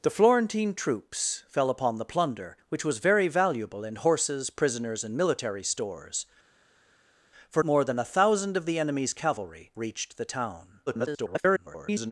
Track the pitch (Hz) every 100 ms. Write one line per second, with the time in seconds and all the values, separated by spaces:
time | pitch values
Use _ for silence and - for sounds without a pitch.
0 | - - 220 247 220 214 214 185 - 110
1 | - - - - _ - 131 131 127 110
2 | 113 170 165 107 87 - _ 151 156 117
3 | 175 208 180 165 190 127 107 101 107 110
4 | 160 160 - 139 127 - 147 117 117 110
5 | 113 123 180 139 113 101 92 - 107 82
6 | - - - _ _ _ _ _ _ _
7 | _ _ _ - - 160 156 147 135 120
8 | 117 190 208 208 196 185 165 165 151 143
9 | 131 - 160 110 90 80 82 - 113 -
10 | - - 117 131 117 85 85 - - 113
11 | 110 147 - - 185 190 - - - 208
12 | 226